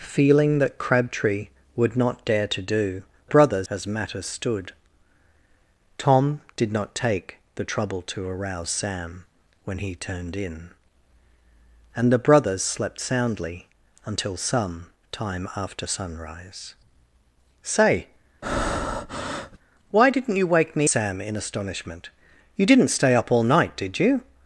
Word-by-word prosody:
Feeling 145 +1 +4
that 135 - 0
Crabtree 120 -5 0 0.3
would 120 0 +1
not 125 0 -1
dare 105 -1 +1
to 100 - -2
do 95 -1 -2 0.2
brothers 105 -11 +5
as 100 -2 -6
matters 105 +1 -5
stood, - - -5 1.2
Tom 140 +2 +3 0.2
did 115 -3 -1
not 105 -2 -4
take - - -3 0.2
the - - -6
trouble 95 -4 -4
to 95 -3 -7
arouse 95 -3 -7
Sam 90 -3 -4 0.4
when 95 -2 -7
he 95 -3 -7
turned 90 0 -9
in, 85 -3 -9 1.3
and 120 +2 +3
the 125 - +6
brothers 140 -11 +5
slept - - -3
soundly 100 -9 -3 0.4
until 95 -3 -4
some 90 -7 -3 0.2
time 95 -3 -6
after 95 -2 -7
sunrise. 85 -1 -8 0.9
"Say, - - +3 1.8
why 240 +6 +8
didn't 255 -6 -1
you 190 -1 +2
wake 160 -2 +3
me 150 0 +4
Sam 105 -9 +1
in 105 +2 -7
astonishment. 95 -5 -7 0.5
"You 195 - +3
didn't 265 -3 +8
stay 130 -4 +4
up 120 - +1
all 120 -1 +4
night, 130 - +4
did 95 +7 -5
you?" 250 +5 +3
105 Hz, 130 wpm, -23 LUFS, 95-130 Hz, 1.8 s, why